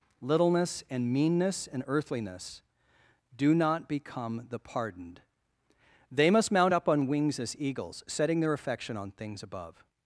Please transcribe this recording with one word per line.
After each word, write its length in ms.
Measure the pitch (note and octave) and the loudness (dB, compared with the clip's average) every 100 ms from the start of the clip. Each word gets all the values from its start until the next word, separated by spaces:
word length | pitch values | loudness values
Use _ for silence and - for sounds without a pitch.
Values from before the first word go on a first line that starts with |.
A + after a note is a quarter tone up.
| _ _ | _ _
littleness, 600 | B2+ D#3+ F3 F3 F3 - - | 0 4 4 4 0 -6 -8
and 220 | B2+ A#2+ | -4 0
meanness, 560 | C3 D#3 E3+ F#3 F#3 - | 2 2 2 0 -4 -6
and 160 | B2+ B2+ | -8 -2
earthliness, 760 | D3 - B2+ G2+ F#2 - - _ _ _ _ _ _ _ A#2 | -2 -2 -6 -6 -10 -14 -18 _ _ _ _ _ _ _ 0
do 180 | C#3+ | 4
not 340 | E3 D#3 E3 - | 4 2 0 -4
become 600 | C#3+ - - A#2 A#2 A2+ | -8 -6 -8 -6 -6 -8
the 100 | A#2 | -12
pardoned. 640 | - B2 A2+ F#2 F2 F2 _ _ _ _ _ _ _ _ _ | -6 -6 -6 -8 -16 -18 _ _ _ _ _ _ _ _ _
They 180 | C3 D#3 | 2 6
must 220 | A3 G#3+ | 6 4
mount 220 | F#3+ F#3 | 4 4
up 160 | F3 - | 4 4
on 180 | D3 C3 | 2 2
wings 320 | D3 D3+ C#3 | 0 0 -2
as 180 | A#2 - | -6 -4
eagles, 440 | C#3 B2+ F2 - - | -4 -4 -10 -12 -10
setting 340 | - D3+ E3 | -2 0 2
their 120 | D#3+ | 0
affection 440 | D3 - A#2 - A2 | -2 -4 -8 -6 -8
on 140 | G2 | -8
things 320 | - G#2+ G2+ | -10 -12 -12
above. 420 | G2+ F#2+ E2 - _ _ | -12 -12 -12 -16 _ _